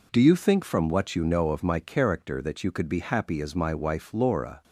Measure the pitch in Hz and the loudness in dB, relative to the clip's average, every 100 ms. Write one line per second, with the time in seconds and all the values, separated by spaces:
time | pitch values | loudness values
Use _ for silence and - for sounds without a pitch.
0 | _ 120 135 180 - 196 - 95 82 90 | _ 6 6 6 4 2 0 0 2 0
1 | 98 85 82 85 80 76 90 85 - 143 | -2 -2 0 2 0 0 -2 -2 -2 -2
2 | 120 85 - 67 73 - 95 - 80 85 | 0 -2 -4 -6 -6 -4 -4 -4 -4 -4
3 | - 117 - 80 76 85 80 78 78 80 | -2 -4 -2 -6 -4 -2 -2 -2 -4 -4
4 | - 110 127 87 60 - _ | -6 -2 0 0 -4 -12 _